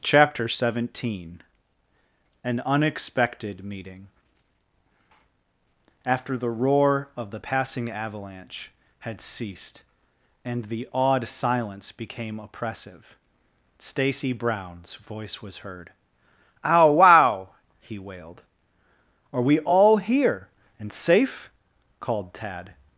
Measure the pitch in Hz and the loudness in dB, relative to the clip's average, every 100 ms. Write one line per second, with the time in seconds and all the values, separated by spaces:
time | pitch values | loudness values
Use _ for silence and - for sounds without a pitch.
0 | - 147 147 - 113 - 120 117 120 - | 4 6 6 2 -4 0 -2 -2 -6 -6
1 | 120 98 82 87 _ _ _ _ _ _ | -6 -6 -10 -18 _ _ _ _ _ _
2 | _ _ _ _ 123 120 135 143 151 151 | _ _ _ _ -4 -4 0 2 0 -2
3 | - - 120 - 107 92 101 98 92 92 | -6 0 0 -2 -10 -10 -12 -12 -14 -18
4 | 98 _ _ _ _ _ _ _ _ _ | -20 _ _ _ _ _ _ _ _ _
5 | _ _ _ _ _ _ _ _ _ _ | _ _ _ _ _ _ _ _ _ _
6 | 127 127 - 127 120 113 127 143 143 139 | -2 -2 -2 -4 -4 0 2 4 4 0
7 | 139 - 107 107 - 135 127 127 120 104 | -4 -12 -10 -12 -4 -4 -2 -6 -8 -8
8 | 110 104 98 92 90 - - _ _ _ | -8 -10 -12 -16 -16 -16 -18 _ _ _
9 | 120 107 - - 110 90 - - _ _ | -12 -10 -10 -8 -8 -10 -16 -18 _ _
10 | _ _ _ _ 123 120 104 113 127 131 | _ _ _ _ -8 -6 -6 -8 -4 0
11 | 135 131 117 - 123 123 110 98 - - | 2 2 -2 -4 -2 0 -2 -10 -16 -14
12 | 113 - 110 107 104 - 113 101 - 92 | -14 -10 -10 -10 -14 -8 -8 -8 -14 -18
13 | - _ _ _ _ _ _ _ - - | -20 _ _ _ _ _ _ _ -10 -2
14 | 135 127 135 117 117 107 92 87 85 - | -2 -2 -6 -4 -4 -4 -8 -14 -16 -16
15 | - 107 107 - 104 - 101 90 85 _ | -12 -12 -10 -12 -14 -14 -14 -14 -18 _
16 | _ _ _ _ _ _ 151 170 160 151 | _ _ _ _ _ _ 2 6 8 10
17 | 185 165 131 101 92 _ _ _ - 107 | 10 10 8 2 -10 _ _ _ -14 -12
18 | 95 92 82 87 _ _ _ _ _ _ | -12 -14 -16 -20 _ _ _ _ _ _
19 | _ _ _ 127 123 156 151 185 208 214 | _ _ _ -2 4 2 4 6 6 6
20 | 185 262 254 98 90 _ _ _ 104 - | 2 2 2 0 -10 _ _ _ -10 -4
21 | - 185 262 - - _ _ _ _ _ | 4 4 4 -4 -20 _ _ _ _ _
22 | - 110 92 - 107 90 90 - _ | -4 -4 -6 -12 -10 -10 -14 -20 _